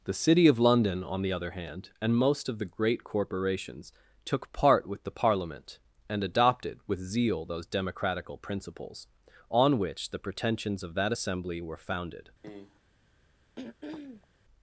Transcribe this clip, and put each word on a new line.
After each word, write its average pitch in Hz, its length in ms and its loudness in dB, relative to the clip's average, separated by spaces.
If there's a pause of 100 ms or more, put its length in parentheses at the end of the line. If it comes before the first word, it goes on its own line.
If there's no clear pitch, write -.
The 98 80 -4
city 165 340 6
of 135 100 8
London, 113 460 6
on 95 180 -4
the 95 100 0
other 87 200 -4
hand, 87 400 -10 (100)
and 113 160 2
most 135 320 2
of 117 80 -6
the 104 80 -4
great 110 380 0
corporations, 95 920 -4 (320)
took - 260 -4
part 135 360 4
with 98 160 -8
the 98 80 -8
parliament, 90 640 0 (320)
and 104 140 -2
adopted 120 640 2
with 95 120 -2
zeal 92 460 -2
those 85 220 -8
democratical 90 680 -4
principles, - 680 -10 (460)
on 135 260 4
which 85 320 -4
the - 80 -8
pretensions 107 640 -4
of 85 140 -12
that 101 180 0
assembly 90 480 -4
were 80 180 -8
founded. 90 520 -8 (2250)